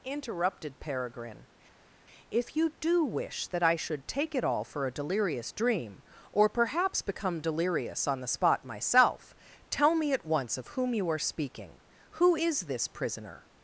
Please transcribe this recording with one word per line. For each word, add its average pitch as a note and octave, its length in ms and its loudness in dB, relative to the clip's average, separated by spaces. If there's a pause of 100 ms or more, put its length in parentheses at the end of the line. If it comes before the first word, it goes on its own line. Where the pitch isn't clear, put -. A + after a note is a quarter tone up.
interrupted G3 760 -4
Peregrine, A#2+ 680 -6 (840)
"if A#3+ 260 -2
you D#4 240 2
do E4+ 240 4
wish C#3+ 440 -4
that F3 140 -2
I E3+ 140 6
should D3 320 -4
take D4+ 260 -2
it A#3+ 100 0
all A#2 200 0
for C#3+ 220 -4
a B2+ 60 -2
delirious D3+ 600 -2
dream, D#3 500 -2 (300)
or G#3 160 6
perhaps C4+ 540 0
become F3 400 -2
delirious D#3 680 0
on C3+ 120 0
the B2+ 80 -6
spot - 360 2
myself, C3+ 720 2 (360)
tell D#4 260 4
me D4+ 180 0
at - 100 -2
once D3+ 320 0
of - 120 -10
whom B3+ 260 -2
you F#3+ 160 0
are D#3 80 0
speaking, - 600 -6 (320)
who F4 240 4
is D#4 260 0
this C#3 260 -2
prisoner?" G#2+ 640 -8 (140)